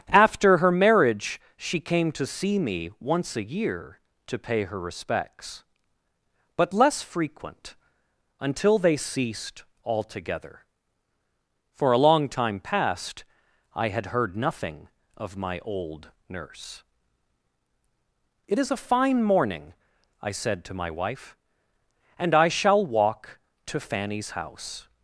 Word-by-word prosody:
After 200 -1 +8
her 180 +1 +5
marriage 180 - +4 0.2
she 175 - -3
came 165 +1 0
to 140 - -3
see 200 +9 -2
me 85 - -3
once 165 +6 -2
a 115 - -3
year 150 - -6 0.3
to - - -6
pay 115 -3 -2
her 100 0 -9
respects; 90 -1 -6 0.9
but 170 +3 +2
less 260 +7 +4
frequent, 155 -4 -8 0.6
until 195 +11 +2
they 170 -6 +4
ceased 120 -6 -5 0.2
altogether. - - -6 1.1
For 135 -3 +1
a 120 +1 +5
long 150 -1 +6
time 115 -5 -2
past - - -3 0.5
I - - -1
had - - -5
heard 120 -6 -2
nothing 110 - -5 0.3
of 100 - -11
my 90 -2 -5
old 85 -7 -9 0.2
nurse. - - -13 1.6
"It 200 - 0
is 280 -1 0
a 275 - -3
fine 250 -1 +3
morning," 130 - +1 0.4
I - - -6
said 90 -4 -4
to 95 - -12
my 90 -2 -6
wife, 80 - -7 0.8
"and 175 -2 -1
I 155 +1 +8
shall 200 +4 +4
walk 110 - -1 0.3
to - - -4
Fanny's 105 +1 -6
house." - - -10
140 Hz, 125 wpm, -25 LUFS, -, 1.6 s, After